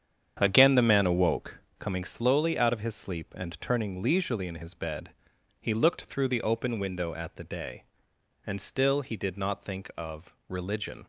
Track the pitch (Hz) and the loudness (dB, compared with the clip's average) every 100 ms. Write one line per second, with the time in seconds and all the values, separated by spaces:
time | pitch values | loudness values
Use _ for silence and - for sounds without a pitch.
0 | _ _ _ - 98 113 135 131 117 104 | _ _ _ 0 4 8 8 8 6 6
1 | 95 90 87 67 - - _ _ - 92 | 6 4 4 2 -4 -18 _ _ -4 -2
2 | 92 - 120 143 160 160 120 113 113 - | -4 0 2 2 0 0 0 0 -4 -6
3 | - 87 - 90 87 - - 120 107 92 | -4 -6 -6 -8 -8 -8 -2 0 0 -2
4 | 110 180 - 110 90 82 82 - 85 76 | 0 0 0 -4 -4 -6 -10 -6 -6 -4
5 | 82 _ _ _ _ _ - 110 156 - | -8 _ _ _ _ _ -4 2 2 0
6 | - - 135 123 110 113 123 113 98 90 | -10 -2 0 0 0 -2 -2 -2 -4 -2
7 | 85 80 82 - 82 87 69 65 _ _ | -4 -4 -8 -10 -8 -6 -8 -10 _ _
8 | _ _ _ _ - 101 - - 135 143 | _ _ _ _ -6 -4 -4 0 2 0
9 | 127 104 98 95 98 101 - 95 - - | -4 -4 -4 -2 -2 -2 -6 -8 -8 -8
10 | 82 78 - _ _ 92 90 107 - 58 | -8 -8 -14 _ _ -6 -2 -4 -6 -10